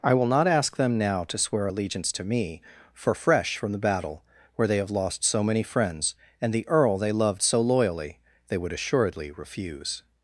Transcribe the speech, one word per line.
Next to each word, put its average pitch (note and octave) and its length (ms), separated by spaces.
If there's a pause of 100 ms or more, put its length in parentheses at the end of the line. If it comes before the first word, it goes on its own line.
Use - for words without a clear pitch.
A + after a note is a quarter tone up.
I C3 100
will B2+ 140
not C#3 200
ask D#3 300
them B2 200
now G2+ 280
to - 120
swear G2+ 300
allegiance G2 480
to F#2+ 100
me, F#2+ 380 (320)
for - 220
fresh - 440
from G#2 180
the G2+ 60
battle F#2 440 (320)
where A2+ 120
they G#2 100
have G2+ 140
lost F#2+ 340
so G#2+ 180
many A2 200
friends F#2 520 (260)
and A2+ 140
the A2+ 140
earl C3 280
they G#2+ 140
loved G#2+ 320
so A#2 180
loyally, G#2 600 (280)
they G2+ 80
would E2+ 160
assuredly E2 580
refuse." D2+ 720 (200)